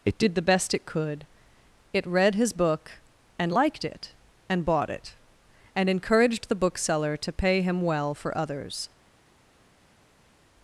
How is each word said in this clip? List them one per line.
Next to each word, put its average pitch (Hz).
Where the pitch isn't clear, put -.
It 202
did 208
the 185
best 185
it -
could; 151
it 190
read 185
his 220
book 165
and 170
liked 262
it -
and 180
bought 151
it, -
and 190
encouraged 226
the 220
bookseller 156
to -
pay 190
him 180
well 147
for -
others. 139